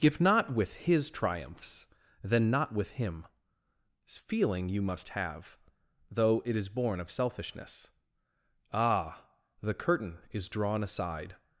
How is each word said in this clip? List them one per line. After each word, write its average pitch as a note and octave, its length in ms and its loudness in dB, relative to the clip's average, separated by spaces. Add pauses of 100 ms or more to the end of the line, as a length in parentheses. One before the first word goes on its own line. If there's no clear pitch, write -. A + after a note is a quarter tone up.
If D3+ 180 4
not F#3+ 340 4
with A2+ 240 0
his D#3+ 320 2
triumphs, - 760 -4 (360)
then A2+ 260 4
not C3+ 240 2
with G#2 180 -2
him! E2 360 -6 (760)
Feeling G#2 640 0
you G2+ 140 0
must F#2 280 -2
have, D#2+ 480 -8 (520)
though A2+ 340 4
it A#2 120 -2
is G2+ 140 -2
born A2 300 -2
of F2 120 -8
selfishness. - 800 -6 (840)
Ah! G#2 540 0 (340)
the G#2+ 140 -2
curtain A2 420 0 (140)
is G#2 180 -4
drawn G#2+ 340 0
aside. F2+ 520 -4 (240)